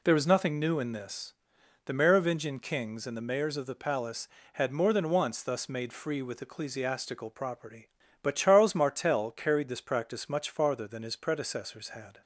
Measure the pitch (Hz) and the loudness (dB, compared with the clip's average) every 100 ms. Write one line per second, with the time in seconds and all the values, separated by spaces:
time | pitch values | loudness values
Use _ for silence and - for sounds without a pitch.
0 | - 156 151 190 175 151 156 160 120 110 | 6 4 6 4 4 0 0 0 -2 -6
1 | 98 - - _ _ _ _ _ - 135 | -8 -12 -14 _ _ _ _ _ -6 4
2 | 160 190 170 165 147 131 - 143 113 110 | 6 6 4 0 -4 -6 -4 -4 -4 -8
3 | 127 113 117 135 151 143 131 127 147 135 | -8 -6 -4 -2 -2 -4 -8 -6 -4 -2
4 | 117 113 - - - - 131 143 196 208 | -4 -8 -12 -18 -16 -2 -2 2 2 2
5 | 160 180 135 - - 123 - 131 120 - | 2 2 0 -4 -6 -6 -6 -6 -6 -8
6 | 156 143 127 120 131 - 147 135 127 131 | -6 -4 -4 -8 -10 -8 -8 -4 -4 -4
7 | - 123 110 - 131 120 110 113 - _ | -6 -8 -10 -8 -8 -8 -14 -18 -20 _
8 | _ _ 143 139 - 196 214 175 143 - | _ _ -4 2 8 8 8 4 2 2
9 | 175 123 110 - 156 147 135 123 - 127 | 2 2 0 -2 2 2 0 -8 -2 -2
10 | 113 113 - 143 - - 151 123 104 113 | -2 -10 -6 -6 -4 0 0 0 -6 -8
11 | 113 - - 151 127 120 98 113 - 117 | -10 -6 -4 -2 -4 -8 -10 -14 -14 -14
12 | 101 - | -16 -20